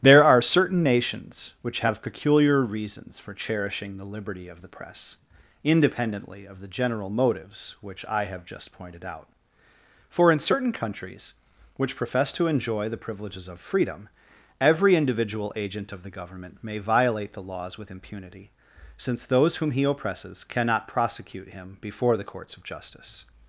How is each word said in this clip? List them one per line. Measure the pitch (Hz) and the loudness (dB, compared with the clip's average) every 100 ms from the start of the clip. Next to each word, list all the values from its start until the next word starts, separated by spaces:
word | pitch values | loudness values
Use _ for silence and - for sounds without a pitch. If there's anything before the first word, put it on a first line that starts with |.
There | 135 143 | 12 12
are | 151 123 | 12 8
certain | - 175 180 180 | 6 4 4 2
nations | 156 123 120 110 - - - _ | 4 4 2 -8 -12 -12 -12 _
which | 123 - | -8 0
have | 113 107 | 0 0
peculiar | 113 - 147 147 147 143 | -8 -2 4 6 6 4
reasons | 120 107 107 - - - | 2 -2 -6 -10 -14 -16
for | - | -16
cherishing | 98 - 107 101 - 101 98 | -10 -4 -2 -4 -6 -10 -10
the | 98 | -10
liberty | 107 101 92 87 | -10 -8 -10 -12
of | 87 | -16
the | 90 | -18
press, | - - - - - _ _ _ _ | -16 -14 -12 -12 -14 _ _ _ _
independently | 147 165 143 - 117 101 - 95 98 | 2 4 4 2 -4 -4 -10 -16 -16
of | 95 | -16
the | 98 | -12
general | 110 123 113 98 | -4 -2 -2 -4
motives | 107 127 92 95 - - - | 2 2 2 -8 -14 -14 -12
which | 101 95 101 | -14 -12 -4
I | 107 | -4
have | 101 92 87 | -4 -8 -12
just | - - | -14 -14
pointed | - 90 85 | -14 -16 -12
out. | 92 80 - _ _ _ _ _ _ _ _ | -12 -12 -16 _ _ _ _ _ _ _ _
For | - 175 | 2 4
in | 156 | 4
certain | - 262 254 | 0 0 0
countries | - 110 - 92 95 - - _ _ - - | -4 -6 -6 -12 -12 -16 -16 _ _ -20 -6
which | 135 - | -6 -4
profess | - 127 139 | -2 0 -2
to | - 170 | 0 0
enjoy | 143 117 107 110 | 0 -2 -2 -4
the | 113 | -6
privileges | - 104 104 95 90 | -8 -10 -10 -12 -14
of | 87 | -14
freedom | - 196 120 80 107 _ _ - _ _ | -2 0 0 -4 -16 _ _ -20 _ _
every | 139 160 196 | 4 6 4
individual | 175 139 113 110 107 104 107 | 6 4 0 -2 -2 -6 -4
agent | 101 104 101 | -6 -6 -10
of | 95 | -12
the | 95 | -12
Government | 95 90 92 90 - | -12 -12 -12 -14 -14
may | 113 107 | -10 -8
violate | 101 113 127 107 104 | 2 4 4 0 -6
the | - | -10
laws | 95 92 90 - | -8 -8 -8 -10
with | 104 | -14
impunity, | 92 - 104 90 95 101 _ _ - - - | -14 -14 -14 -14 -18 -20 _ _ -20 -20 -8
since | - 120 | -4 -4
those | - 127 160 - | 2 4 4 2
whom | 156 | -2
he | 127 | 2
oppresses | 139 139 104 92 92 90 | 0 0 -4 -6 -10 -10
cannot | - 127 117 110 - | -4 -2 0 0 -2
prosecute | - 117 - 101 95 - | -2 -2 -2 -10 -14 -14
him | 95 92 98 | -16 -16 -12
before | 107 - 123 110 | -12 0 2 2
the | |
courts | 101 92 82 | -2 -12 -14
of | - | -14
justice. | - 78 - - - - - _ | -12 -12 -12 -14 -12 -12 -16 _